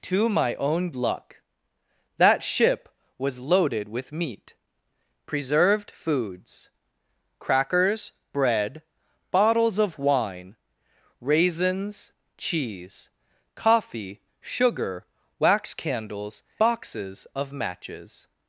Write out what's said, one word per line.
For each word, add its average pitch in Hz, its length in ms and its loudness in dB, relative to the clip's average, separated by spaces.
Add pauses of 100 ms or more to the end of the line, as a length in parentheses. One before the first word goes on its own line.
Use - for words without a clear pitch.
To 208 260 0
my 143 260 0
own 165 380 -2
luck, 120 460 -4 (760)
that 185 260 6
ship - 460 2 (300)
was 127 220 -4
loaded 131 480 2
with 113 240 -6
meat, 151 420 -6 (720)
preserved 156 640 2
foods, 113 800 -4 (680)
crackers, 180 720 0 (200)
bread, 123 500 0 (480)
bottles 220 480 4
of 208 200 0
wine, 107 580 0 (640)
raisins, 180 920 0 (240)
cheese, 107 760 -6 (440)
coffee, 113 680 0 (200)
sugar, 123 680 -2 (320)
wax 190 360 2
candles, 107 680 -6 (140)
boxes 113 800 -2
of 139 180 -6
matches. 92 720 -10 (220)